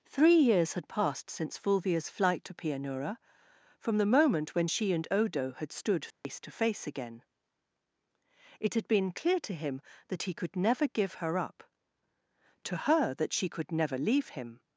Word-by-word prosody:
Three 320 +4 +6
years 220 - +5
had 180 - -7
passed 175 -10 -1
since 160 - -5
Fulvia's 185 -5 0
flight 185 -3 +1
to - - -10
Pianura. 140 - -4 0.6
From 225 -3 0
the 210 - +4
moment 225 - +4
when 170 -1 +1
she 195 +3 +1
and 165 -2 -1
Odo 175 -11 +1
had 150 +3 -8
stood 185 -8 -1
face 140 - -10
to - - -13
face 225 -7 -1
again, 120 -5 -8 1.4
it 215 - -1
had 225 - -1
been 190 -4 +3
clear 355 +2 +1
to 210 -10 -6
him 145 -5 -5 0.3
that 185 -3 -3
he 185 -3 -3
could 175 +3 -6
never 230 +10 +2
give 200 -7 -2
her 165 +1 -2
up, - - -5 1.0
to - - -3
her 310 - +3
that 155 - -2
she 185 - +1
could 165 +1 -7
never 160 -4 0
leave 245 - +1
him. 120 -3 -10
180 Hz, 175 wpm, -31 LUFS, 155-215 Hz, 1.4 s, Three